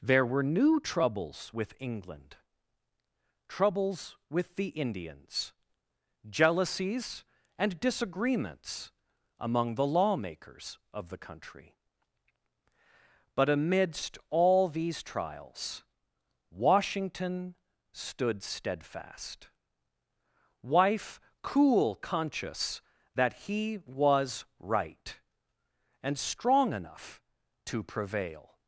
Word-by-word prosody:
There 130 0 +6
were 130 +3 +1
new 240 - +5
troubles 125 - -2
with 110 -2 -5
England, 90 - -9 1.1
troubles 195 -5 0
with 175 +3 -2
the 195 0 -1
Indians, 90 - -5 0.7
jealousies 185 - +2 0.3
and 200 -5 0
disagreements 235 - -2 0.5
among 120 0 0
the 140 - +2
lawmakers 170 - -1
of 85 - -9
the - - -10
country. - - -17 1.6
But 135 +1 +5
amidst 165 +3 +2
all 185 +3 +6
these 165 0 -4
trials - - -7 0.7
Washington 180 - +1 0.4
stood 115 -6 -3
steadfast, - - -8 1.1
wife, 185 - +3 0.2
cool 275 -5 +5
conscious 160 -4 -3 0.3
that 125 -1 +3
he 215 +1 -2
was 135 -1 +2
right, - - -3 0.8
and 140 +1 -2
strong 260 - +3
enough 85 -5 -11 0.4
to 110 -3 -4
prevail. 100 -7 -6
160 Hz, 80 wpm, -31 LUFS, 120-190 Hz, 1.6 s, There